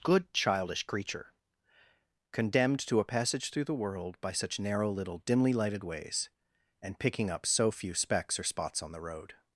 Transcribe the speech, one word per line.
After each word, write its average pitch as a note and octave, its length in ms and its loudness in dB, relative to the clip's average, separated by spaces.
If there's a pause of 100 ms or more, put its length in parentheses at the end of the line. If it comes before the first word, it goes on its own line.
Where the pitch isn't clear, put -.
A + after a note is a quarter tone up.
Good F#3 300 4
childish F#2+ 480 2
creature! - 460 -6 (1040)
Condemned B2+ 560 4
to A#2 120 6
a G#2 60 2
passage A#2+ 460 -2
through D3 140 -2
the C#3+ 160 -4
world F#2 380 -4
by F#2+ 120 -4
such - 280 -4
narrow G#2 300 0
little F#2 380 -4
dimly B2+ 260 4
lighted G#2 300 0
ways, - 460 -6 (520)
and G2 160 -10
picking A2+ 320 0
up E2 160 -6
so A2+ 240 4
few G2 240 -6
specks - 460 0
or F#2+ 40 -6
spots - 380 -4
on D#2 120 -10
the E2 80 -10
road! D#2+ 340 -10 (200)